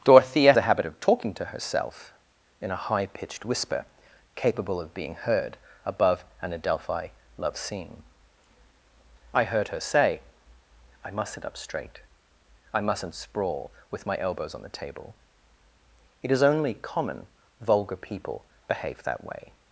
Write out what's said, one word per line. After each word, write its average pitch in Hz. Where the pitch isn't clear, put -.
Dorothea 139
a 110
habit 104
of 78
talking 196
to -
herself -
in 98
a -
high 101
pitched -
whisper -
capable 98
of 80
being 82
heard 92
above 95
an 90
Adelphi 85
love 76
scene. 87
I 123
heard 107
her 80
say, 113
"I 95
must 101
sit -
up -
straight. -
I 107
mustn't 101
sprawl 87
with -
my 196
elbows 85
on 52
the -
table. -
It 127
is 131
only 143
common, -
vulgar 104
people -
behave -
that -
way." -